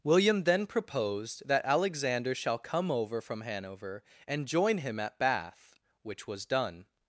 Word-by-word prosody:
William 185 +6 +6
then 175 +4 +4
proposed 115 - -3
that 140 -1 +3
Alexander 135 -5 +2
shall 115 -2 -1
come 165 +9 -2
over 115 -4 -1
from 110 -1 -8
Hanover 95 -2 -8 0.2
and 145 0 -3
join 195 - +3
him 115 -8 -5
at 105 0 -5
Bath, 130 0 -1 0.3
which - - -10
was 100 0 -7
done. 100 -8 -1
130 Hz, 155 wpm, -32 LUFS, 110-170 Hz, 0.3 s, William